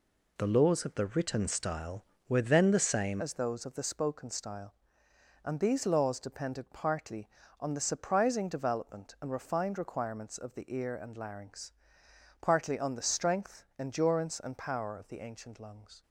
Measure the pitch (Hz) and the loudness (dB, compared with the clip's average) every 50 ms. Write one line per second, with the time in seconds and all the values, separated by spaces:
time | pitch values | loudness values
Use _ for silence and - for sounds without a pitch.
0 | _ _ _ _ _ _ _ - 107 101 107 123 143 170 175 - - 123 _ - | _ _ _ _ _ _ _ -4 0 4 6 6 6 6 4 2 -2 -4 _ -2
1 | 104 98 - 165 175 - - 113 98 87 - - - 95 82 80 80 82 90 98 | -2 0 0 -2 -2 0 0 0 0 0 -2 -4 -2 -4 -4 -4 -6 -8 -8 -10
2 | _ _ _ _ _ - 127 127 117 117 143 165 185 196 202 196 - - - 110 | _ _ _ _ _ 2 2 2 4 6 6 8 8 8 6 4 2 2 2 0
3 | 98 98 98 98 165 147 - - 123 120 120 117 - 135 - - 135 - - - | 0 0 0 -2 -4 -4 -2 -2 -2 -2 -2 -4 -8 -10 -8 -6 -6 -6 -2 0
4 | 156 151 147 - - 123 - - - 110 104 101 101 101 _ _ _ _ _ _ | -2 -2 -2 -4 -10 -8 -8 -8 -8 -8 -8 -8 -10 -12 _ _ _ _ _ _
5 | _ _ _ _ _ _ _ _ _ - 151 147 190 220 262 262 - 202 170 151 | _ _ _ _ _ _ _ _ _ -4 0 2 4 2 2 2 2 4 4 6
6 | 139 131 127 - - 127 - - 147 131 131 135 123 _ - - - 156 156 156 | 6 4 2 -2 -8 -12 -8 -4 -4 -4 -4 -6 -8 _ -12 -2 2 2 2 2
7 | _ - 113 110 104 _ _ - - - - _ - 151 147 143 127 - 151 - | _ -8 -8 -8 -10 _ _ -20 -20 -20 -12 _ -4 -2 -2 -2 0 -2 -2 -4
8 | - - 190 196 220 254 247 226 190 180 165 143 135 123 117 113 - _ - 101 | 0 2 4 6 6 4 2 0 -2 -2 -4 0 0 0 0 0 -2 _ -12 -14
9 | 98 - - _ - 139 131 127 - - 170 165 180 196 196 190 170 - - 131 | -14 -16 -14 _ -6 -4 -4 -4 -2 -2 0 0 0 0 -2 -4 -6 -4 -2 -2
10 | 120 113 110 107 107 107 - - - 127 _ 127 - - 123 131 123 123 123 - | -2 -2 -4 -6 -8 -10 -10 -10 -10 -8 _ -10 -8 -4 -4 -2 -2 -2 -4 -6
11 | 101 120 113 113 110 104 101 101 101 101 - - - - _ _ _ _ _ _ | -8 -10 -8 -8 -8 -8 -8 -10 -12 -14 -14 -14 -14 -14 _ _ _ _ _ _
12 | _ - - - - - _ _ - - 165 160 - 151 139 104 135 139 127 117 | _ -20 -20 -20 -20 -20 _ _ 4 6 6 6 4 0 -2 0 0 -2 -2 -2
13 | - - - - - 175 180 196 196 - - - - _ _ - 135 135 123 156 | -2 -2 0 2 2 2 2 2 -2 -8 -16 -20 -20 _ _ -8 -8 -6 0 2
14 | 160 165 165 165 160 160 - - - 135 131 - - 151 135 120 110 104 104 98 | 4 4 4 2 0 -2 -6 -6 -6 -8 -8 -6 -4 -4 -2 -2 -2 -4 -6 -10
15 | 95 _ - - 104 117 113 - - 120 110 113 110 107 104 104 107 - - - | -10 _ -12 -10 -10 -12 -12 -12 -14 -16 -14 -14 -14 -14 -14 -16 -18 -20 -20 -20
16 | _ _ | _ _